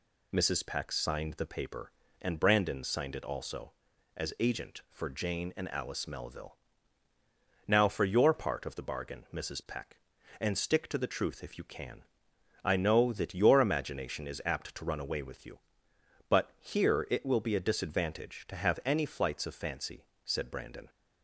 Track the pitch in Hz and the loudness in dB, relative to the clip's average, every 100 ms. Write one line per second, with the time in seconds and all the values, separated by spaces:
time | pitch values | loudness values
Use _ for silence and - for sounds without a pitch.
0 | _ _ _ 92 - 90 - 73 73 - | _ _ _ 0 2 0 -2 -6 -4 -4
1 | - 76 78 76 80 - 67 60 55 _ | -2 -2 -4 -6 -6 -6 -6 -8 -12 _
2 | _ _ 92 82 95 107 85 67 - - | _ _ -6 2 6 6 2 -4 -4 -6
3 | 69 67 62 69 - 62 - _ _ _ | -4 -6 -6 -6 -6 -10 -12 _ _ _
4 | _ - 80 - 120 117 58 - _ - | _ -6 -6 0 0 0 -8 -14 _ -8
5 | 76 67 87 85 87 90 92 71 64 69 | -6 -4 -4 -2 -4 -6 -6 -6 -6 -8
6 | - 67 60 62 50 - _ _ _ _ | -8 -8 -8 -12 -14 -18 _ _ _ _
7 | _ _ _ _ _ _ - 104 104 - | _ _ _ _ _ _ 2 4 4 2
8 | 98 110 151 156 - 60 80 - 67 65 | 2 6 4 4 -4 -4 -6 -8 -6 -8
9 | 65 62 - 82 - 71 - - - - | -8 -12 -10 -8 -8 -10 -10 -12 -12 -20
10 | _ _ - - 107 98 - 156 - 135 | _ _ -20 -4 -2 -2 0 0 0 -4
11 | 127 - 90 - 87 - - - 65 55 | -4 -2 -2 -2 -14 -12 -12 -12 -12 -14
12 | - _ _ _ _ _ - 95 95 113 | -20 _ _ _ _ _ 2 4 6 6
13 | 123 104 85 90 107 139 117 76 67 67 | 6 0 -4 6 8 8 6 2 -2 -8
14 | 65 - 71 71 85 78 - - 82 76 | -8 -6 -6 -4 -2 -2 -4 -6 -4 -2
15 | 71 78 65 64 - - _ _ _ _ | -2 -4 -4 -12 -16 -18 _ _ _ _
16 | _ _ _ 98 - _ - 202 165 76 | _ _ _ 4 4 _ -4 2 4 4
17 | - 120 135 123 113 101 95 104 85 92 | 2 0 2 2 2 2 2 0 0 0
18 | 82 - - - - 95 92 85 127 151 | -2 -4 -12 -12 -12 -2 0 0 0 0
19 | 156 - 90 - 80 - 80 69 - - | -2 0 -2 0 -8 -6 -6 -6 -10 -12
20 | _ _ - - 62 65 57 58 53 _ | _ _ -6 -4 -4 -8 -8 -12 -16 _
21 | _ _ | _ _